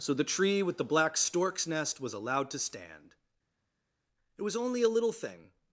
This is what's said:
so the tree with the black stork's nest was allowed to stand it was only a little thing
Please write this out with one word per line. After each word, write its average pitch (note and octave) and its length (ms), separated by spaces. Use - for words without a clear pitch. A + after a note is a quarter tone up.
so C#3 140
the C#3 80
tree G3 400
with F3 140
the A#2 140
black D#3+ 240
stork's F3+ 520
nest D#3 340
was B2 100
allowed B2+ 400
to C#3+ 80
stand D#2+ 540
it G3+ 60
was G3+ 120
only B3 280
a A3+ 60
little A3+ 240
thing F2 400